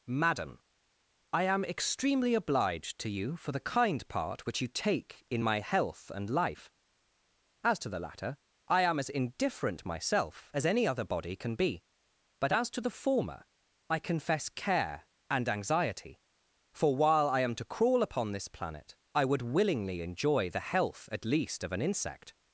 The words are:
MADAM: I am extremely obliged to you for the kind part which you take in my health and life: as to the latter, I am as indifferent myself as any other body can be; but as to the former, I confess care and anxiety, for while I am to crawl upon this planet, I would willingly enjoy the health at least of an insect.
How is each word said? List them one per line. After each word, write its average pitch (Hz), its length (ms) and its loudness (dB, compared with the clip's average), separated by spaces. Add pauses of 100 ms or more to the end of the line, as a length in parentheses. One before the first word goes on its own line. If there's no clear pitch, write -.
MADAM: 123 520 0 (720)
I 170 120 2
am 190 200 2
extremely 254 720 0
obliged 120 680 0
to 113 100 -4
you 104 280 -2
for - 140 -6
the - 160 -6
kind 220 400 2
part 87 400 -4
which - 120 -4
you 127 80 0
take - 640 -2
in 117 140 0
my 110 180 2
health 117 540 -2
and 101 160 -4
life: 135 420 -2 (880)
as 220 180 2
to 113 100 -6
the 90 100 -2
latter, 92 380 -6 (280)
I 180 140 4
am 175 180 4
as 139 120 -2
indifferent 127 760 -2
myself 90 680 -2
as 139 100 0
any 214 220 4
other 123 180 0
body 87 320 -2
can 117 180 -4
be; 127 280 -2 (580)
but 135 100 2
as 226 200 0
to - 100 -4
the 226 160 -4
former, 156 480 -2 (460)
I 160 80 0
confess 160 500 -2
care 110 540 -2 (280)
and 123 200 0
anxiety, 104 720 -2 (500)
for 143 240 2
while 151 320 6
I 131 120 2
am 120 160 2
to - 100 -8
crawl 247 360 4
upon 113 300 0
this 98 160 -6
planet, - 480 -10 (180)
I 143 120 4
would 131 160 0
willingly 120 580 0
enjoy 92 480 0
the 92 180 -4
health - 460 -2
at 110 140 -6
least 131 360 0
of 90 120 -4
an 95 80 0
insect. 151 500 -4 (220)